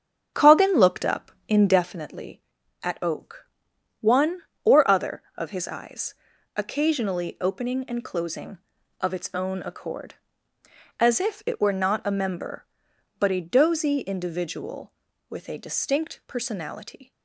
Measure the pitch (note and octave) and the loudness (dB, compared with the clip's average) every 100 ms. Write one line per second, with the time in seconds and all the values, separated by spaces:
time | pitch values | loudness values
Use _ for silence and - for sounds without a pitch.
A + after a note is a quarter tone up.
0 | _ _ _ - D4 D#4 F#4+ F4 F#3 - | _ _ _ 6 8 8 6 6 4 4
1 | - - _ _ - G#3 G3+ F#3 E3+ F3+ | -2 -4 _ _ 0 4 6 4 2 -10
2 | D3+ E3 D#3 - _ _ _ _ F3+ - | -10 -10 -12 -14 _ _ _ _ -8 -4
3 | F3 - - - _ _ _ _ _ _ | -4 -4 -8 -20 _ _ _ _ _ _
4 | G#3+ B3+ D4+ F4 _ _ - C#4 - F#3+ | 2 4 2 -4 _ _ 4 6 6 2
5 | - - _ - - F#3+ - - - - | 0 -10 _ -10 -8 -6 -8 -10 -14 -12
6 | - - _ _ _ - G#3 - D4+ D4 | -12 -12 _ _ _ -8 -4 0 0 0
7 | G#3+ F3+ F3 - F#3 F#3+ B3 C4 B3+ A#3+ | -2 -2 -4 -2 -2 -2 -4 -4 -4 -6
8 | A#3 F3 E3+ D#3 D3 - _ _ _ _ | -4 -4 -4 -6 -10 -14 _ _ _ _
9 | F#3 F3 - F#3 F#3+ F#3+ F3+ - E3 - | -4 -4 -6 -6 -4 -4 -8 -10 -10 -8
10 | - - _ _ _ _ _ - _ - | -12 -18 _ _ _ _ _ -20 _ 2
11 | A#3+ A#3 G4 - - - G3+ F#3+ F#3+ G#3 | 2 2 -2 -2 -6 0 0 0 -2 -2
12 | G#3 G3 F#3+ F3 - - _ _ _ _ | -2 -2 -2 -4 -8 -12 _ _ _ _
13 | _ _ G3 F#3 E3+ B3 D#4+ E4 D4 C#4+ | _ _ 0 0 2 4 4 2 0 -2
14 | - F#3+ F3 E3 E3+ D#3+ - - - _ | -2 -4 -4 -4 -6 -6 -8 -10 -14 _
15 | _ _ _ F3 - D3+ D#3+ - - C#4+ | _ _ _ -12 -10 -12 -8 -8 -2 -2
16 | D#4+ - _ B3 - G3+ D3+ D#3 - - | -2 -12 _ -8 -6 -8 -8 -10 -14 -18
17 | - _ | -20 _